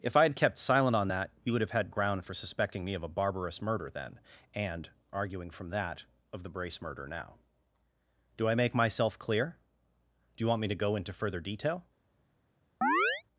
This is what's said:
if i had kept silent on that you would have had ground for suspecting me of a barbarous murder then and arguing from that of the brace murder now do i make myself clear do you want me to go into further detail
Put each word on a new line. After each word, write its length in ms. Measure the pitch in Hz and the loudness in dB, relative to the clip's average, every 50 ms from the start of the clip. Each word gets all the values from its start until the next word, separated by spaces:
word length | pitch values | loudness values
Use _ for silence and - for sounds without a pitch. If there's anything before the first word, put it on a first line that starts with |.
if 140 | - 120 - | -4 4 6
i 80 | 147 160 | 6 6
had 120 | 156 143 | 6 6
kept 220 | - 151 123 - | 4 2 2 2
silent 380 | - - - 127 139 135 127 113 | 2 2 4 6 6 6 6 4
on 160 | 107 101 98 | 4 2 2
that 220 | 92 92 98 - _ _ | 0 -2 -2 -4 _ _
you 100 | _ 120 | _ 0
would 80 | 117 120 | 0 2
have 120 | 110 104 | 0 2
had 180 | - 113 101 98 | 0 -2 -2 0
ground 340 | 92 104 101 101 101 92 87 | 0 0 2 2 0 -2 -4
for 80 | - | -6
suspecting 520 | 92 - - 90 - - 107 98 - 98 90 | -8 -6 -6 -6 -2 -2 -2 -2 -2 -6 -4
me 100 | 95 98 | -4 -4
of 80 | 87 | -4
a 60 | 82 80 | -6 -4
barbarous 520 | 82 98 98 98 95 95 90 85 80 - | -2 0 0 0 0 -2 -4 -4 -6 -4
murder 300 | 101 107 113 98 78 67 | -2 -2 -2 -2 -4 -8
then 300 | - 73 67 57 50 - _ - - - - _ - | -8 -10 -10 -10 -14 -18 _ -20 -20 -20 -20 _ -6
and 340 | 104 104 92 82 85 78 - - _ _ _ | -4 -4 -4 -4 -6 -10 -12 -18 _ _ _
arguing 400 | - 98 104 98 98 92 87 87 | -4 -4 -4 -4 -4 -8 -10 -10
from 180 | 80 - 92 85 | -12 -12 -10 -4
that 340 | 92 104 95 85 76 - - _ _ _ _ _ | -4 -2 -2 -4 -6 -10 -14 _ _ _ _ _
of 100 | - 92 | -14 -12
the 60 | 90 92 | -12 -8
brace 320 | 78 92 90 87 - - | -6 -6 -6 -6 -6 -8
murder 260 | 85 80 71 71 69 | -8 -10 -8 -8 -10
now 280 | 69 80 82 - 50 - _ _ _ _ _ _ _ _ _ _ _ _ _ _ _ _ _ _ _ _ | -8 -8 -10 -10 -12 -16 _ _ _ _ _ _ _ _ _ _ _ _ _ _ _ _ _ _ _ _
do 100 | - 113 | 0 2
i 80 | 110 117 | 4 4
make 180 | 120 123 120 | 4 4 4
myself 460 | - 120 117 110 - - 117 110 - - | 4 4 4 4 4 2 2 2 0 -4
clear 380 | - - 110 107 131 165 - _ _ _ _ _ _ _ _ _ _ _ _ _ _ _ _ | -2 0 2 2 0 -2 -6 _ _ _ _ _ _ _ _ _ _ _ _ _ _ _ _
do 60 | - | -2
you 60 | 110 113 | 0 2
want 120 | 117 110 | 2 2
me 60 | 110 98 | 0 -2
to 60 | 101 | 0
go 200 | 82 104 104 107 | 0 2 0 2
into 180 | 104 90 101 | 0 -2 -6
further 280 | 92 - 110 104 92 87 | -6 -4 -4 -4 -4 -4
detail 440 | 78 95 107 104 - 147 170 185 - _ _ _ _ _ _ _ _ _ _ _ _ _ _ _ _ _ _ _ 762 855 988 - 740 719 - 622 - _ _ | -6 -6 -8 -4 -4 -4 -4 -4 -10 _ _ _ _ _ _ _ _ _ _ _ _ _ _ _ _ _ _ _ 2 2 4 4 4 2 0 -2 -8 _ _